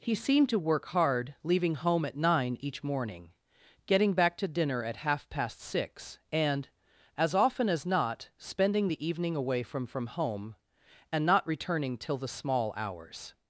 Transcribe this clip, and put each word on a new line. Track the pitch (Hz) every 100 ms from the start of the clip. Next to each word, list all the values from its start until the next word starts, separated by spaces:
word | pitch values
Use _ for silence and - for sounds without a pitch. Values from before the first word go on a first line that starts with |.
He | -
seemed | 220 - 285 277
to | 214
work | 156 151 -
hard, | 180 156 127 123 -
leaving | 160 180 170
home | 147 170 170
at | 151 139
nine | 165 160 127 123
each | 143 -
morning, | 143 135 117 87 85 _ _ _ - _
getting | - 190 208
back | 175 175 -
to | 185
dinner | 151 151 123
at | 113 117
half | 151 147 -
past | 147 120 -
six, | - 180 107 - - - _
and, | 160 151 139 139 _ _ _ _
as | - 160
often | 185 247 - 226
as | 165
not, | 180 185 117 117 -
spending | _ - - 196 208 196
the | 160 156
evening | 160 170 160
away | 127 123
from | 120 139
from | 123 135 117
home, | - 143 101 107 107 _ _ _ - _
and | 160 156
not | 190 156
returning | 160 - 165 135 123
till | - 135
the | 131
small | - 143 131 110 101
hours. | 107 90 82 - - _